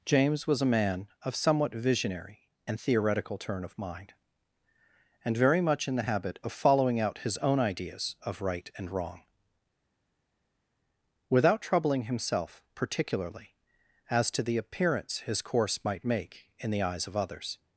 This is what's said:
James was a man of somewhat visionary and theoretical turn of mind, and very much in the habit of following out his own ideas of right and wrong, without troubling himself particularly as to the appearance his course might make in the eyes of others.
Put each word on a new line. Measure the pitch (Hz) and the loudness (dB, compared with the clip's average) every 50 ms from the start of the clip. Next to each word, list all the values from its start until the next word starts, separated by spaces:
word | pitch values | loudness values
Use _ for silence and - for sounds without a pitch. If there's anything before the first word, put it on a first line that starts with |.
| _ | _
James | - 147 135 135 147 151 147 - | 4 4 4 6 4 2 0 0
was | 160 147 117 | 0 0 2
a | 135 131 117 | 4 4 4
man | 113 107 98 92 92 98 - _ _ | 4 2 2 0 -2 -6 -12 _ _
of | - 135 - | -8 -8 -6
somewhat | - - 160 151 151 147 135 - | 0 2 2 4 2 0 -2 -2
visionary | 113 113 131 127 - - 107 92 85 85 98 104 _ _ _ _ _ _ | -2 0 0 2 2 0 -4 -4 -6 -10 -14 -20 _ _ _ _ _ _
and | - 110 - | -8 -8 -4
theoretical | - - 123 110 104 107 104 104 - - 107 | 0 2 2 4 4 4 2 0 -2 -6 -10
turn | 95 - - 101 92 90 | -8 -6 -6 -6 -6 -6
of | 87 - | -8 -8
mind, | - 104 90 85 90 101 - - _ _ _ _ _ _ _ _ _ _ _ _ _ _ _ _ _ _ _ _ _ _ | -8 -8 -8 -8 -10 -14 -18 -20 _ _ _ _ _ _ _ _ _ _ _ _ _ _ _ _ _ _ _ _ _ _
and | 120 113 | -2 2
very | 117 127 135 156 185 | 4 6 6 6 6
much | 175 160 147 - - | 4 2 2 0 0
in | 143 131 | -2 -2
the | 123 110 | -2 0
habit | 120 110 101 90 92 - - | 0 -2 0 -2 -4 -8 -6
of | - - | -8 -8
following | - - - 143 139 139 131 127 120 113 | -8 4 4 6 6 6 4 2 2 2
out | 110 104 - - | 0 -2 -4 -4
his | - 113 104 - | -6 -6 -4 0
own | - 139 139 139 | 0 0 2 2
ideas | 123 107 87 - 92 82 - - - - - _ | 0 0 -2 -4 -8 -8 -8 -8 -10 -10 -10 _
of | - 113 98 - | -8 -8 -6 -4
right | 101 95 90 90 - - _ | -4 -4 -4 -4 -8 -12 _
and | - 98 87 | -10 -8 -4
wrong, | 95 92 87 82 90 90 _ _ _ _ _ _ _ _ _ _ _ _ _ _ _ _ _ _ _ _ _ _ _ _ _ _ _ _ _ _ _ _ _ _ _ _ _ _ _ _ _ _ | -4 -4 -4 -4 -8 -14 _ _ _ _ _ _ _ _ _ _ _ _ _ _ _ _ _ _ _ _ _ _ _ _ _ _ _ _ _ _ _ _ _ _ _ _ _ _ _ _ _ _
without | 131 127 127 165 208 220 | 4 6 6 6 4 2
troubling | - - 190 175 156 151 139 131 | 0 0 0 2 2 2 0 0
himself | 113 117 127 113 - - 120 95 82 - - - _ _ _ | 0 -2 -4 -4 -2 -2 -2 -2 -2 -4 -12 -20 _ _ _
particularly | - - - - - 156 - - 98 90 85 87 - - - _ _ _ _ _ _ _ _ _ _ _ - | -6 -4 -4 -2 -4 -2 -2 -2 -4 -4 -6 -8 -12 -18 -20 _ _ _ _ _ _ _ _ _ _ _ 0
as | 123 117 120 - | 0 0 0 0
to | - - | -2 -2
the | 117 117 117 | -2 0 -2
appearance | 113 104 _ - - 185 175 143 104 - - - - | -2 -4 _ -4 0 0 0 0 -2 -4 -6 -10 -8
his | - - 110 - | -6 -4 -6 -6
course | - - - 120 110 98 - - | -4 -2 0 0 2 0 -2 -4
might | - 107 101 92 - | -2 -4 -4 -2 0
make | 120 120 104 82 - - - - _ _ _ | 0 0 0 -2 -8 -16 -20 -20 _ _ _
in | - 110 | -4 -2
the | 107 101 | 0 0
eyes | 98 90 90 85 - | 0 0 -2 -4 -6
of | 98 90 | -4 -2
others. | 107 98 82 80 78 - - - _ _ _ _ | -2 -2 -2 -6 -12 -10 -12 -12 _ _ _ _